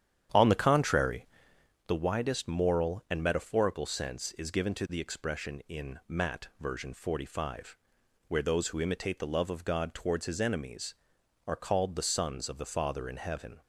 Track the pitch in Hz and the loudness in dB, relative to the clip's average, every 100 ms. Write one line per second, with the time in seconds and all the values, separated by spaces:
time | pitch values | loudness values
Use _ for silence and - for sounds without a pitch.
0 | _ _ _ 104 113 98 135 143 139 73 | _ _ _ 8 8 8 6 4 4 4
1 | 65 58 - - _ _ _ _ - 85 | 2 -2 -12 -20 _ _ _ _ -4 0
2 | 87 107 127 127 - 85 90 87 82 92 | 2 0 -2 -4 -2 2 4 4 2 -2
3 | _ 85 85 - - 113 104 82 73 - | _ 0 2 0 0 2 2 0 -4 -4
4 | 67 62 - - 82 92 95 98 98 87 | -4 -6 -8 -6 -2 0 0 -2 -2 -4
5 | 78 - - 76 - 71 - 76 71 64 | -6 -6 -4 -4 -6 -10 -8 -8 -8 -10
6 | - 82 87 62 - _ 71 64 69 - | -6 -2 -2 -4 -14 _ -6 -6 -10 -8
7 | 92 76 67 - 73 60 - - _ _ | -4 -4 -4 -4 -4 -6 -14 -20 _ _
8 | _ _ _ 80 73 82 - 80 82 92 | _ _ _ 0 2 2 0 -2 0 0
9 | 98 92 73 80 87 85 87 82 82 - | -4 -4 0 0 0 -2 -2 -2 -2 -4
10 | 90 85 - 82 113 90 65 57 - - | -2 -2 -2 -2 0 -2 -6 -10 -12 -12
11 | _ _ _ _ - - - 95 95 82 | _ _ _ _ -6 -6 2 2 2 -2
12 | - - 80 67 - 71 71 - 73 69 | -2 0 -2 -4 -8 -8 -4 -2 -2 -2
13 | 64 65 85 78 - - | -6 -8 -6 -6 -8 -16